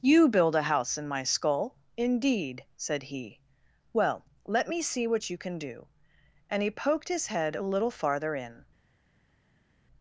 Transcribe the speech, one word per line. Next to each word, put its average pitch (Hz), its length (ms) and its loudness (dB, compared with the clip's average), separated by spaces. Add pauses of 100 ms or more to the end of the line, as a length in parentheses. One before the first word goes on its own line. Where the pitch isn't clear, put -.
"You 302 260 8
build 170 260 4
a 156 80 4
house 143 340 0
in 151 100 -6
my 139 140 -2
skull, 151 540 0 (200)
indeed," 233 680 0 (100)
said 143 280 -4
he. 127 360 -12 (540)
"Well, 160 320 0 (220)
let 220 200 0
me 339 140 -4
see 247 240 -4
what 226 240 -2
you 175 80 -6
can 180 220 -8
do," 123 260 -12 (640)
and 202 140 -2
he 208 80 -2
poked 294 380 -2
his 359 180 -4
head 160 280 -2
a 196 60 -4
little 196 300 -2
farther 151 420 -2
in. 120 320 -10 (1400)